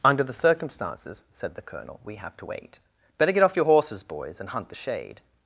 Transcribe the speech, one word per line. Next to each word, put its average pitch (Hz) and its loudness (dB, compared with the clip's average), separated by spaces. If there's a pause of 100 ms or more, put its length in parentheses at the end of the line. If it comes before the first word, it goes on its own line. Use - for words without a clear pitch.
"Under 139 4
the 131 -4
circumstances," 160 -2
said - -10
the - -14
colonel, - -16
"we 104 -12
have 95 -14
to - -14
wait. - -12 (400)
Better 165 4
get 190 4
off 185 4
your 160 4
horses, 151 4
boys, 76 -10
and 98 -10
hunt 110 -8
the - -16
shade." - -10 (220)